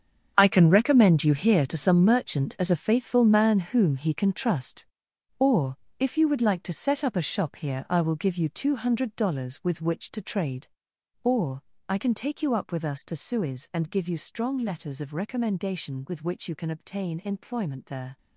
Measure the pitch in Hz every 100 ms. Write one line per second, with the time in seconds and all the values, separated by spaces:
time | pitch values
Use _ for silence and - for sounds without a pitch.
0 | _ _ _ - 196 - 165 190 233 269
1 | 202 160 151 147 214 196 135 160 - 175
2 | 190 247 - 143 135 - 180 175 - 240
3 | - 247 226 208 220 208 170 247 180 135
4 | 156 151 196 - 247 147 - - - _
5 | _ _ _ _ 269 214 135 131 - _
6 | 262 - 311 277 226 185 - 165 - 285
7 | 269 185 156 - 160 - 143 131 - 180
8 | 160 160 196 180 160 - 277 262 240 233
9 | 254 - 202 135 127 - 180 165 160 165
10 | - - - 214 151 127 - _ _ _
11 | _ _ 247 254 151 131 _ - - 196
12 | 254 220 269 - 302 226 - 165 151 139
13 | - 160 - 233 151 127 - 165 160 196
14 | 175 165 - - 240 269 226 165 151 135
15 | 143 151 208 247 226 190 196 185 - 131
16 | 135 165 160 180 - 156 160 160 - 202
17 | 185 165 202 196 - 240 175 135 - 135
18 | 127 135 _